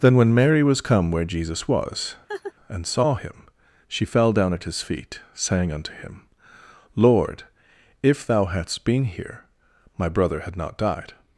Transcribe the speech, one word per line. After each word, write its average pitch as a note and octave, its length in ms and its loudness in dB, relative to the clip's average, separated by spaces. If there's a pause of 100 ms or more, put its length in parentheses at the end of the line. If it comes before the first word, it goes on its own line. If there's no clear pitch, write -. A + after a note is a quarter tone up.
Then B2+ 140 6
when A#2 180 6
Mary D3 300 4
was C#3 180 2
come F#2 300 2
where E2+ 140 0
Jesus E2 420 -6
was, - 480 -4 (520)
and F2+ 200 -10
saw D3+ 280 0
him, - 360 -10 (380)
she - 180 -4
fell A#2 260 2
down G2 220 2
at F2 120 -6
his - 180 -8
feet, - 380 -10 (120)
saying F2+ 400 -2
unto D2+ 180 -8
him, - 360 -18 (680)
Lord, A2 500 4 (580)
if C#3+ 240 0
thou G#2+ 180 2
hadst E2+ 400 -6
been B2+ 200 0
here, - 400 -10 (520)
my F2 120 -2
brother E2 320 0
had F2 140 -12
not E2 220 -8
died. - 380 -6 (240)